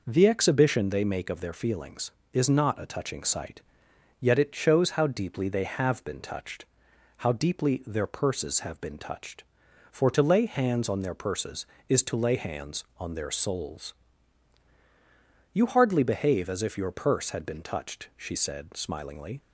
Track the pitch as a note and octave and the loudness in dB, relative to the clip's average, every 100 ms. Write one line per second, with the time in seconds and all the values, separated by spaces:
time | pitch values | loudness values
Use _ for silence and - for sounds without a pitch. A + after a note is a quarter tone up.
0 | - B2 G3+ A3+ - C#3+ D3+ B2 G2 G2+ | 2 6 6 6 4 6 6 6 2 0
1 | G#2 F#2+ F2+ F2 F2 E2 A#2 G2 C#2 - | 0 -2 -4 -6 -8 -4 -4 -4 -8 -12
2 | - _ _ B2+ B2+ C#3 D3 - - - | -12 _ _ 0 4 4 2 -2 -8 -8
3 | - D2 - - C#2 - _ _ _ _ | -8 -6 -4 -4 -6 -14 _ _ _ _
4 | _ _ B2 B2 C#3+ - - D#3 F3 - | _ _ 2 4 2 2 4 4 4 0
5 | D#3 B2 F#2+ - F#2+ F#2+ F#2 - C3 B2+ | 0 0 -6 -2 -2 -2 -4 0 0 0
6 | - C#2 - - - - - _ _ _ | -6 -10 -10 -10 -10 -16 -18 _ _ _
7 | _ _ A#2+ A#2 E3 F3 D3 C3 - G#2+ | _ _ 0 2 0 2 0 0 -2 -2
8 | G2 - C#3 - C#2+ - D#2+ D#2 D2+ D2 | -2 0 -2 0 -2 -4 -4 -8 -10 -10
9 | - - - - _ _ _ _ - - | -10 -10 -12 -18 _ _ _ _ -20 0
10 | C3 C#3 D3 F#3+ A#3+ - B2+ A#2+ A#2 G2 | 2 4 4 4 2 0 0 0 0 -2
11 | F#2+ E2 G#2 F2+ - D#2 - - _ C3 | -4 -4 -4 -4 -6 -12 -14 -20 _ 0
12 | - A#2 A#2+ B2+ F2 D2 C#2+ D2 - _ | 2 -2 0 0 -2 -8 -8 -12 -14 _
13 | F2 D#2+ C#2+ - G#2 F2+ D2 D#2 - _ | -8 -6 -6 -4 -4 -4 -6 -10 -16 _
14 | _ _ _ _ _ _ _ _ _ _ | _ _ _ _ _ _ _ _ _ _
15 | _ _ _ _ _ F#3 A#3 B3+ A#3+ F3 | _ _ _ _ _ 0 2 6 6 4
16 | A#2+ G#2+ D3 A2+ F2+ F#2 A2 - F#2 - | 2 2 2 2 0 -2 -4 -2 -6 -2
17 | D3 A2+ - F2+ D#2+ D#2+ - F2 - - | 0 0 -2 -8 -8 -10 -6 -8 -8 -14
18 | - _ - E2+ - C#2+ D2+ - - D#2 | -16 _ -10 -6 -6 -8 -12 -12 -8 -6
19 | C#2+ D2 D2+ C3+ _ | -8 -12 -12 -12 _